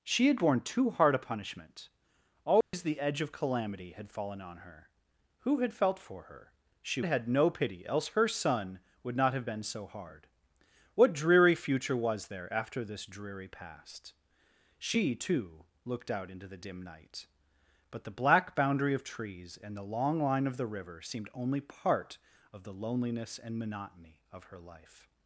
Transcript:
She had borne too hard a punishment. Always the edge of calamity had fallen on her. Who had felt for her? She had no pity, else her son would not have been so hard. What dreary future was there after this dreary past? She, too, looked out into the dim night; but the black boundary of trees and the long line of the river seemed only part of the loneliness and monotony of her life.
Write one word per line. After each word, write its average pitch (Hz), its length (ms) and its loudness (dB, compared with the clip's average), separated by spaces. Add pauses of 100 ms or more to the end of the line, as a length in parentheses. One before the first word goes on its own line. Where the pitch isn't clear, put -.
She - 240 4
had 277 120 4
borne 139 220 6
too 247 280 2
hard 151 260 6
a 127 40 0
punishment. - 680 -8 (540)
Always 180 400 4
the 151 160 0
edge 143 220 0
of 147 100 -2
calamity 107 600 -2
had 104 200 -12
fallen 101 300 -6
on 87 160 -12
her. 87 320 -20 (500)
Who 277 200 2
had 240 140 0
felt 190 260 2
for 90 240 -14
her? 65 300 -20 (280)
She - 220 -4
had 131 240 0
no 143 220 6
pity, 98 360 -4
else 147 240 -2
her 220 180 2
son 104 520 -2 (240)
would 123 120 -4
not 131 180 4
have 127 120 -4
been 110 180 -6
so 104 240 -8
hard. 82 420 -14 (680)
What 220 180 8
dreary 175 420 8
future 135 420 0
was 113 320 0
there 90 240 -10
after 113 320 -4
this 101 220 -8
dreary 98 420 -12
past? - 640 -16 (640)
She, 123 360 0
too, 98 520 -4 (180)
looked 123 260 -6
out 95 200 -4
into 92 180 -14
the 92 100 -12
dim 92 240 -10
night; 82 440 -16 (640)
but - 160 -12
the - 120 -12
black 156 380 4
boundary 139 380 2
of 131 100 -2
trees 90 580 -10
and 104 140 -10
the 101 60 -8
long 127 400 -2
line 135 240 2
of 131 100 -2
the 127 100 -2
river 87 360 -8
seemed 107 320 -8
only 131 260 -2
part - 560 -2 (380)
of 95 100 -16
the 101 100 -12
loneliness 117 640 -4
and 113 200 -8
monotony 98 640 -10 (100)
of 92 140 -16
her 92 140 -18
life. 85 500 -20 (160)